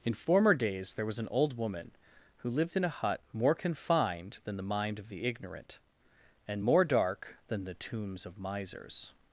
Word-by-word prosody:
In 115 - 0
former 190 - +6
days 100 - -1
there 110 - -3
was 110 +1 -4
an 110 - -3
old 145 -5 +2
woman, 100 -7 -4 0.5
who 120 - -5
lived 160 +8 0
in 190 - +2
a 175 - +3
hut 150 - -2
more 125 +7 +4
confined 155 - 0
than 105 -2 -5
the 95 - -6
mind 105 +1 -2
of 105 +1 -12
the 100 +2 -7
ignorant, 125 -1 -6 0.7
and 105 -1 -4
more 185 - +7
dark 100 - +1
than 105 -5 -3
the 90 -1 -8
tombs 95 -1 -6
of 90 +3 -13
misers. 95 0 -5
110 Hz, 185 wpm, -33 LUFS, 95-140 Hz, 0.7 s, more